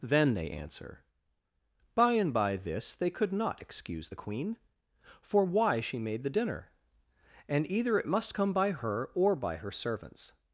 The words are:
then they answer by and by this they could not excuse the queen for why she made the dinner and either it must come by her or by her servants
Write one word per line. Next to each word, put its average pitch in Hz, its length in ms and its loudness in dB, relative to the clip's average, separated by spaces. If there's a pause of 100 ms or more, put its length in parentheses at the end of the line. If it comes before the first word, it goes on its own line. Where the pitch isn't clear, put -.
then 139 320 4
they 85 160 -2
answer - 560 -10 (880)
by 240 180 6
and 196 200 2
by 101 220 4
this 92 400 -4
they 175 140 0
could 180 240 -2
not 214 280 -2
excuse - 480 -10
the - 80 -12
queen 143 440 -6 (640)
for 202 240 2
why 180 360 2
she 120 180 -6
made 110 240 -4
the 139 60 0
dinner 175 420 -2 (760)
and 147 240 0
either 226 280 2
it - 60 -2
must 185 300 -2
come 202 200 2
by 196 200 2
her 117 420 -2
or 190 200 4
by 92 220 -2
her 87 140 -6
servants - 640 -8 (180)